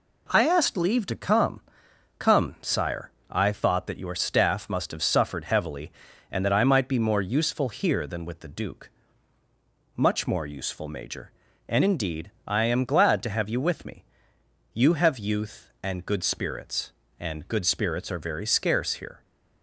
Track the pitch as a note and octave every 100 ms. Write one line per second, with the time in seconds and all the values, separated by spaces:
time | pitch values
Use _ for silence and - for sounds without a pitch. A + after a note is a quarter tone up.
0 | _ _ - F#3+ C4+ F4+ C#4 - E3+ A#3+
1 | G3 - - A3 D3 - _ _ _ _
2 | _ _ - F#3+ D2+ - - - D#2+ A1
3 | - _ _ F2+ G2+ G2+ G2+ F#2 - F2+
4 | F#2 F2+ - A#2+ F#2 G2 - F#2 - D#2+
5 | - C3+ A2 F2+ D#2 A2 E2+ C#2+ D#2 -
6 | - - _ F#2+ G2 G2+ B2+ C3+ C3 B2+
7 | A2 G#2 F#2+ C3 D#3+ - B2+ - F#3+ G#2
8 | D2 E2+ E2+ E2 D2 D2+ G#2 - - _
9 | _ _ _ _ _ _ _ _ _ -
10 | D#3 G3 - F#2 D2+ C#2+ - - D2+ C#2
11 | A1+ C2 A#1+ _ _ _ - A#2 F#3+ E3
12 | G2 D#2+ D#2+ _ - G#2 A#2 B2 B2+ D3+
13 | G3 G#2 A#2 G#2 G#2 A#2+ D3+ - - -
14 | _ _ _ _ _ _ _ A2+ C#3 D#3
15 | E3 C3 G#2 G#2 G#2+ - - _ G2 F#2
16 | - G2+ - F2+ F2 A#1+ - - - _
17 | _ _ F2 D#2 - A2 F2+ - G2 D#2+
18 | - F2 E2 D#2 G#2+ - F3+ A#2 D2+ -
19 | - - _ _ _ _